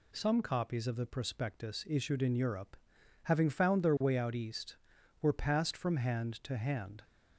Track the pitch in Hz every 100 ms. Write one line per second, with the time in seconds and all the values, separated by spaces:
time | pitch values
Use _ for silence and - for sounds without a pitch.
0 | _ - 214 233 - 127 113 120 117 117
1 | 123 131 120 - 113 - 110 - - 147
2 | - 139 131 120 127 98 101 - _ _
3 | - - - 160 160 - 185 196 165 143
4 | 135 127 120 120 110 - - - _ -
5 | _ _ 151 - 147 147 165 - 180 160
6 | 123 117 117 113 - 123 123 139 95 104
7 | - _ _